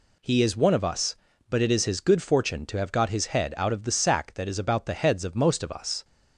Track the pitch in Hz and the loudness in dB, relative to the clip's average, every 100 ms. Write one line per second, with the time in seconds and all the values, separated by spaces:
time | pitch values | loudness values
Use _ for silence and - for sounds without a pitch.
0 | _ _ - 123 117 107 170 147 90 - | _ _ 0 4 4 4 2 4 0 -2
1 | - - _ _ _ 120 117 117 - 90 | -6 -6 _ _ _ 0 2 2 0 -2
2 | - 190 - 139 - 73 - 101 98 117 | 2 2 4 2 2 -6 -6 -4 -2 0
3 | 113 107 - 123 76 - 98 110 110 - | 0 0 -2 -2 -2 -2 -2 -2 -4 0
4 | 180 101 - - 95 98 101 117 - 87 | 0 0 -2 -8 -6 -4 -2 -2 -2 0
5 | 156 98 90 95 156 - 85 - - - | 0 0 -4 0 0 0 -6 -8 -8 -8
6 | _ _ _ | _ _ _